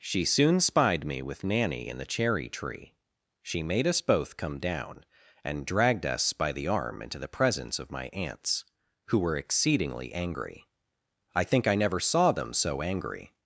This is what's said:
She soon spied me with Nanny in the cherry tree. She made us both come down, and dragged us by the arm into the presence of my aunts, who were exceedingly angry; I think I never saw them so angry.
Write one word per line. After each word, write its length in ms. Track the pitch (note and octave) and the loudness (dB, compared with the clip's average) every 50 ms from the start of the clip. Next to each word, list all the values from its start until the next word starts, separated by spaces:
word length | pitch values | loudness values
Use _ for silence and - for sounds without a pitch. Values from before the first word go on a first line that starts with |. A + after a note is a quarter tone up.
| - | -8
She 220 | - - G2 E2 | 0 0 0 2
soon 340 | - - C#3 C#3+ D#3 F3 F#3 | 2 4 4 6 6 6 4
spied 460 | F3 - _ E3 C3+ A2 F2+ D#2 - | 2 2 _ 4 4 6 4 2 0
me 160 | D2 C#2 C2 | -4 -4 -4
with 220 | C2 C2+ C#2 - - | -4 -6 -6 -4 -2
Nanny 440 | F#2+ G#2 A#2 A#2 F2 C2 A#1+ A#1+ | 0 2 2 2 0 -2 -4 -6
in 120 | A#1 B1+ B1+ | -8 -8 -8
the 80 | C2+ | -6
cherry 420 | - - - A2+ A#2 A2 E2 B1+ A#1+ | -6 -2 0 0 0 0 0 -2 -6
tree. 460 | - - - C2+ - - C#2+ - _ _ _ _ _ _ _ _ _ _ _ | -8 -8 -8 -8 -8 -10 -14 -18 _ _ _ _ _ _ _ _ _ _ _
She 180 | - - E2+ | -6 -4 -4
made 240 | D#2 D#2+ F2+ A2+ C3+ | -2 0 0 2 2
us 160 | F2 F2 - | 2 0 0
both 340 | - - A2 E2 C#2 - - | 4 4 4 4 4 -2 -6
come 220 | - - D#2 D2 | -6 -6 -6 -4
down, 480 | C2+ - F2 F2 D2 - - - - - _ _ _ - - _ _ _ | -4 -4 -4 -4 -4 -6 -8 -12 -16 -20 _ _ _ -20 -20 _ _ _
and 200 | C#2 D2 D2 C#2 | -6 -6 -4 -4
dragged 440 | - F2+ G2+ A#2 B2+ A#2+ F2+ D2+ | -2 2 4 4 4 4 2 -2
us 260 | C#2 B1+ A#1 - - - | -2 -2 0 -2 -2 0
by 180 | - D#2+ D2+ | 0 -2 -2
the 160 | C2+ C#2 C#2+ | -2 -2 -2
arm 360 | E2+ G#2 F#2+ B1+ A#1 A1 G#1 A1 | 0 0 0 -2 -4 -6 -8 -10
into 160 | A#1 - C#2 | -10 -8 -10
the 80 | C2+ | -10
presence 500 | - - - C3 B2+ - C#2+ B1 A#1+ - | -10 -2 2 2 2 2 -2 -6 -8 -8
of 140 | - C2 - | -8 -8 -8
my 160 | C#2 C2 B1+ | -8 -8 -8
aunts, 580 | - - F#2+ F#2 C#2+ G#1+ _ - - - - - _ _ _ _ _ _ _ _ - | -8 -6 -6 -6 -6 -6 _ -4 -4 -4 -4 -6 _ _ _ _ _ _ _ _ 0
who 100 | - G#2+ | 0 2
were 180 | F2 E2+ D#2+ | 2 2 0
exceedingly 760 | C#2+ - - - - - D#3 D3+ A2+ E2 C#2 B1 A#1+ C2 A#1 | -2 -4 -2 -2 0 2 2 2 2 0 -2 -4 -6 -8 -8
angry; 540 | - F2 F2 F2 D#2 C2+ A1 G1+ G1+ - - _ _ _ _ _ _ _ _ _ _ _ _ _ _ | -6 -4 -4 -4 -4 -6 -6 -8 -10 -14 -20 _ _ _ _ _ _ _ _ _ _ _ _ _ _
I 80 | F2+ F2+ | 0 2
think 240 | - - B2+ - | 4 4 4 4
I 80 | G#2+ G2+ | 4 4
never 240 | G2+ G#2+ G2+ F2+ F2+ | 4 4 2 2 0
saw 320 | - - - E3 F3+ E3+ | 0 2 2 4 4 4
them 200 | B2+ D#2 B1 A1+ | 4 2 -4 -4
so 300 | A#1+ - - E2+ C#2 C#2 | -2 -2 0 0 0 0
angry. 540 | D2+ F2+ F#2+ F#2 - A1 G1+ G1+ - - _ _ _ | -2 -2 -2 -2 -4 -6 -8 -10 -14 -18 _ _ _